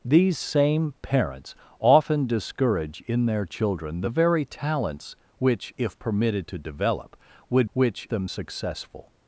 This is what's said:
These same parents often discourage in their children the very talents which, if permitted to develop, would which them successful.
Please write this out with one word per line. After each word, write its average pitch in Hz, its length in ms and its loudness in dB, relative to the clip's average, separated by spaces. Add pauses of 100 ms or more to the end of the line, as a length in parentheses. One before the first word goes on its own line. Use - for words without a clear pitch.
These 170 360 4
same 151 640 0
parents 73 500 -2 (260)
often 143 460 4
discourage 107 760 -2
in 120 260 0
their 107 180 0
children 85 560 -2
the 95 80 -2
very 165 360 2
talents 127 720 -6 (220)
which, 127 400 0
if 113 220 -4
permitted 107 480 0
to 90 120 -8
develop, 78 560 -4 (340)
would 123 220 2
which 127 360 0
them 95 200 -2
successful. - 840 -10 (160)